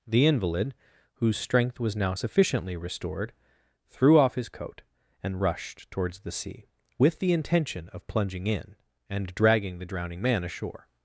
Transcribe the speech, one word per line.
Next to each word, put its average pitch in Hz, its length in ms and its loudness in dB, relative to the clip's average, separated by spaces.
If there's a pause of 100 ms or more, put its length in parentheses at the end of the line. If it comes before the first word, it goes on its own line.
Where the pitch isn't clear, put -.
The 117 180 4
invalid, 107 480 0 (420)
whose 110 220 0
strength 123 420 0
was 110 160 -2
now 95 200 0
sufficiently 95 640 0
restored, 87 560 -6 (540)
threw 151 320 6
off 135 180 4
his 123 120 -6
coat, - 340 -14 (400)
and 95 200 -2
rushed - 500 -4
towards 90 300 -4
the 95 120 -10
sea, 95 340 -12 (320)
with 147 200 4
the 180 140 0
intention 156 580 0
of - 180 -14
plunging 95 380 -2
in, 104 300 -4 (320)
and 98 260 -6
dragging 104 440 2
the 90 80 -10
drowning 87 340 -6
man 107 240 0
ashore. - 440 -10 (160)